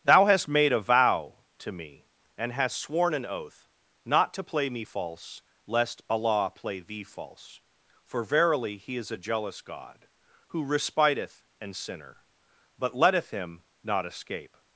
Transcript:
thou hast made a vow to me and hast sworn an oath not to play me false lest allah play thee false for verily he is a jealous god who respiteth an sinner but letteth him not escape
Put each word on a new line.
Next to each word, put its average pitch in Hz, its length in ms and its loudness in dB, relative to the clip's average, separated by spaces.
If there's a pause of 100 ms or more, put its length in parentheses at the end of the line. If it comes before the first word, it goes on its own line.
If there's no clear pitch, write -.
thou 165 220 8
hast 202 220 4
made 147 260 4
a 117 60 4
vow 104 640 2 (160)
to 110 120 -8
me 80 360 -12 (280)
and 117 180 -4
hast 127 260 -2
sworn 170 340 0
an 131 120 -4
oath 87 420 -10 (360)
not 151 300 2
to 190 100 -8
play 147 240 -2
me 123 160 -6
false 90 640 -8 (240)
lest 117 420 0
allah 110 460 2
play 101 260 -6
thee 104 220 -12
false - 580 -16 (440)
for 120 180 -4
verily 131 560 2
he 127 180 -10
is 117 140 -8
a 110 80 -6
jealous 107 460 -6
god 71 460 -16 (400)
who 160 160 -4
respiteth 143 800 0 (180)
an 101 100 -10
sinner 78 540 -12 (520)
but 127 160 -4
letteth 170 360 2
him 87 340 -8 (180)
not 101 220 -2
escape 87 520 -10 (180)